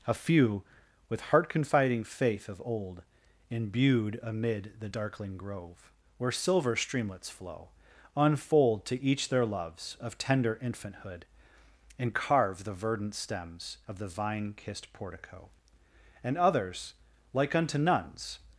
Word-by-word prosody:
A - - +2
few, 125 - +4 0.5
with - - -4
heart 155 +2 +5
confiding 140 -7 +3
faith 110 -2 -1
of 100 - -11
old, 95 -7 -6 0.5
imbued 115 0 +2
Amid 110 -2 -3
the 110 - -8
darkling 105 -2 -7
grove, 90 -2 -12 0.3
where 125 0 -1
silver 175 -5 +2
streamlets 100 -10 -2
flow, - - -13 0.5
Unfold 145 -7 +5
to 125 0 -3
each 135 0 +2
their 125 -2 +4
loves 85 -6 -6
of - - -9
tender 130 -4 +2
infanthood, 100 -7 -9 0.7
And 120 -3 -2
carve 100 -9 +3
the 105 - -7
verdant 105 +1 -3
stems 85 -1 -7
of 105 -3 -11
the 105 -2 -7
vine 105 +2 -4
kissed 105 -1 -11
portico. - - -14 0.7
And 125 +2 -1
others 175 - +2 0.4
like 140 +4 +1
unto 160 -3 +2
nuns 175 +5 0
110 Hz, 130 wpm, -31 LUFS, 100-135 Hz, 0.7 s, heart